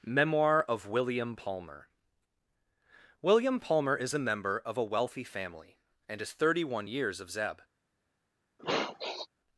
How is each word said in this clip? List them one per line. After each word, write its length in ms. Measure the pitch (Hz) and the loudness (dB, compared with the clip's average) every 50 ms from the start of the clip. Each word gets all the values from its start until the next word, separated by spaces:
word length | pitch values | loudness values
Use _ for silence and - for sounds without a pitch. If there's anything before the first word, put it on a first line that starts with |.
| - | -6
MEMOIR 600 | 113 123 139 151 160 156 151 151 151 156 156 156 | 0 2 2 2 4 4 4 4 6 4 4 4
OF 240 | - 117 107 92 | 2 -2 -2 -2
WILLIAM 480 | 101 104 123 127 123 123 123 120 120 113 | -2 0 0 0 2 0 -2 -2 -4 -8
PALMER. 520 | 107 - 101 95 92 87 78 71 73 - _ _ _ _ _ _ _ _ _ _ _ _ _ _ _ _ _ _ _ _ _ - - - - _ _ | -8 -6 -6 -6 -6 -8 -12 -16 -18 -20 _ _ _ _ _ _ _ _ _ _ _ _ _ _ _ _ _ _ _ _ _ -20 -20 -20 -20 _ _
William 380 | - 175 208 233 240 262 262 233 | 4 6 6 6 6 2 0 0
Palmer 360 | - - 165 156 143 135 135 | 0 2 2 2 4 2 2
is 200 | - 123 127 151 | 2 0 -2 -2
a 40 | 143 | 0
member 380 | 131 117 107 104 98 98 98 113 - | 0 0 0 0 0 -2 -2 -2 -2
of 100 | 117 107 | -4 -2
a 80 | 127 117 | -2 -2
wealthy 400 | 104 107 104 123 123 - 135 123 | 0 2 0 0 0 -2 -10 -12
family, 540 | - - 101 95 90 85 80 80 - _ _ _ _ _ _ _ - | -8 -8 -8 -8 -8 -8 -14 -18 -20 _ _ _ _ _ _ _ -12
and 100 | 107 101 107 | -8 -8 -8
is 100 | - - | -10 -2
thirty 300 | - 160 160 165 175 170 | 2 2 2 4 2 0
one 260 | 139 123 107 104 | 0 -2 -4 -4
years 320 | 101 113 143 135 104 90 85 | -4 -4 -2 -2 -2 -2 -4
of 100 | 95 87 | -10 -8
zeb. 300 | - 107 107 95 82 - - _ _ _ _ _ _ _ _ _ _ _ _ _ _ _ _ _ _ _ - - - - - - - - - - - - - _ _ _ _ _ _ | -4 -4 -4 -4 -4 -8 -16 _ _ _ _ _ _ _ _ _ _ _ _ _ _ _ _ _ _ _ -4 -2 -2 0 -2 -4 -8 -10 -10 -8 -8 -10 -12 _ _ _ _ _ _